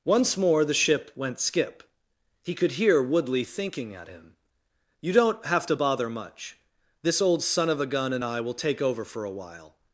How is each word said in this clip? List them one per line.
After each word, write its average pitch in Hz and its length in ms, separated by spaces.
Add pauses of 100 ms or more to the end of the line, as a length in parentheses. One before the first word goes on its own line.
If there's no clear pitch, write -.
Once 233 320
more 165 300
the 147 80
ship - 420
went 127 240
skip. - 440 (580)
He 175 140
could 165 180
hear 170 280
Woodley 127 420
thinking 139 500
at 87 140
him. 82 280 (640)
"You 175 140
don't 220 320
have 170 220
to 156 100
bother 135 360
much. 110 500 (420)
This 165 200
old 175 220
son 165 260
of 147 120
a 139 60
gun 131 260
and 123 120
I 120 180
will 120 120
take 143 280
over 120 240
for 110 180
a 101 80
while." 85 460 (160)